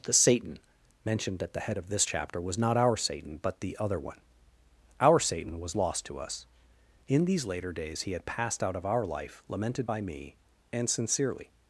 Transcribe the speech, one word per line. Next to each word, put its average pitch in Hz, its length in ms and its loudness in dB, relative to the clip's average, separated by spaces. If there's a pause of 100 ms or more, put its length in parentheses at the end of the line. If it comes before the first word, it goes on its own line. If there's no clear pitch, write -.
The 120 100 0
Satan - 460 6 (460)
mentioned 104 380 0
at 87 100 -6
the - 60 -4
head 107 180 -2
of 87 120 -8
this 101 160 2
chapter 80 380 -2
was 90 180 -2
not 117 180 4
our 120 200 6
Satan, 73 440 -6
but - 200 -4
the 95 180 -6
other 98 200 0
one. - 220 -10 (800)
Our 151 180 8
Satan 82 400 -2
was 87 160 -8
lost 90 320 0
to 71 120 -10
us. - 280 -10 (600)
In 151 180 4
these 175 200 0
later 90 280 -4
days 80 300 -6
he 95 100 -4
had 85 120 -6
passed - 380 -2
out 95 140 -2
of 87 80 -6
our 110 200 0
life 73 440 -8
lamented 113 400 -2
by 107 160 -2
me, 71 340 -8 (360)
and 120 180 -2
sincerely. 117 600 -2 (200)